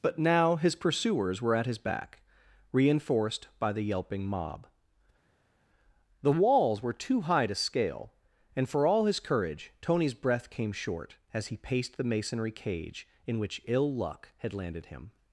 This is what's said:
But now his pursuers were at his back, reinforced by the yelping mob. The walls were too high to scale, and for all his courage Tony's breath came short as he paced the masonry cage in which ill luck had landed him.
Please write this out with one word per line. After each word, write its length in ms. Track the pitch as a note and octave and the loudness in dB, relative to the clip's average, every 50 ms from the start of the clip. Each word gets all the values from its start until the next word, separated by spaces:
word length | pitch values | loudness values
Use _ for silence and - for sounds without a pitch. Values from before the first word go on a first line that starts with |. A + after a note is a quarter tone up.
But 160 | - D#3+ - | 0 -2 0
now 380 | D#3 D#3 E3 E3+ E3+ E3 E3 E3+ | 2 2 4 4 4 4 4 2
his 200 | D#3+ D#3+ F3 - | 4 2 0 0
pursuers 640 | - - F3 C#3+ - - A#3 G#3 C3 G2 F#2 F#2+ G#2 | 2 -2 -2 0 0 0 0 2 2 2 0 -2 0
were 140 | A#2 A#2 A2+ | 2 2 2
at 120 | A2+ A#2 | 2 2
his 100 | B2+ A#2 | 0 -4
back, 440 | A2 _ - - - - - - - _ _ _ - _ - - - _ _ | -4 _ -4 -4 -4 -6 -12 -20 -20 _ _ _ -20 _ -20 -20 -20 _ _
reinforced 760 | - C3 C3+ C#3+ D3 D3 - - C3+ A2+ G#2+ A2 - - - - _ _ | 2 4 6 6 4 2 2 2 0 2 2 0 -4 -8 -10 -16 _ _
by 120 | G#2+ G#2+ | -2 0
the 120 | G2+ A2 G#2+ | 0 0 -2
yelping 420 | G#2 G2+ F#2 F2+ - G2+ G2 G2 | 0 0 -2 -2 -4 -6 -4 -4
mob. 420 | G2 G2 F#2 E2 D2+ - - - - _ _ _ _ _ _ _ _ _ _ _ _ _ _ _ _ _ _ _ _ _ _ _ _ _ _ _ _ _ _ | -4 -2 -4 -4 -6 -8 -12 -16 -20 _ _ _ _ _ _ _ _ _ _ _ _ _ _ _ _ _ _ _ _ _ _ _ _ _ _ _ _ _ _
The 100 | - C#3+ | 2 2
walls 500 | C#3+ E3 F#3+ A#3 C#4 C4+ F3+ A#2+ G#2+ G2+ | 4 4 4 4 4 4 4 2 0 0
were 120 | A#2+ A#2+ A#2 | -2 -6 -6
too 280 | - - - C4 A#3+ | -6 -2 0 0 0
high 260 | E3 D#3 F3 D3+ A#2+ G#2 | 2 2 2 2 2 2
to 80 | G#2 | 0
scale, 560 | - - - - C3 A2 E2 B1 G#1+ - - _ _ _ _ _ _ _ _ _ | -4 -4 -2 0 0 0 0 -2 -6 -12 -14 _ _ _ _ _ _ _ _ _
and 140 | C3+ C3 - | -2 -2 0
for 160 | - C#3+ C#3+ | 2 2 2
all 200 | D#3+ G3+ A3 G#3+ | 4 4 4 2
his 140 | G#3 F#3 - | 2 0 -2
courage 520 | - - D3 A2+ F#2 D#2+ D2 D2+ - - _ _ | -2 -2 0 0 0 -2 -6 -10 -14 -20 _ _
Tony's 320 | - - E3+ F3 E3 C#3+ A#2 | -2 0 2 2 2 0 -2
breath 360 | - - C3 B2 A#2+ - - | 0 0 0 0 0 -2 -8
came 220 | - - A#2 G#2+ | -6 -4 -4 -4
short 440 | G2 - - A2 F2+ D#2+ - - - _ _ _ - | -4 -4 -6 -6 -6 -6 -8 -12 -16 _ _ _ -6
as 140 | A2 G#2 - | -6 -4 -4
he 80 | A#2 | -10
paced 420 | - - - C3 B2+ B2 - - - | -10 -4 -2 -2 -2 -2 -4 -6 -4
the 120 | C3 A#2+ | -2 0
masonry 420 | A2+ G#2+ G#2 - B2 A#2 A2 A2+ | 0 0 -2 -2 -4 -4 -4 -4
cage 560 | A2 - - G#2+ F#2 E2 D#2+ D#2 - - - _ _ _ _ | -6 -6 -6 -6 -4 -4 -6 -10 -12 -16 -18 _ _ _ _
in 140 | - A#2 A2+ | -4 -2 -2
which 220 | G#2+ G2 - - _ | -2 -4 -6 -10 _
ill 260 | - A#2+ C3 C#3+ D3 | -2 0 0 0 0
luck 400 | C3+ A#2+ F#2+ D#2 - - - - _ _ | -2 -2 -4 -4 -6 -10 -18 -20 _ _
had 160 | - A2 F#2+ | -8 -6 -6
landed 320 | G2+ F#2 F2 D#2+ E2 D#2 | -6 -6 -6 -6 -8 -10
him. 280 | - - B1 C2 G#2+ _ _ _ _ | -12 -14 -14 -14 -16 _ _ _ _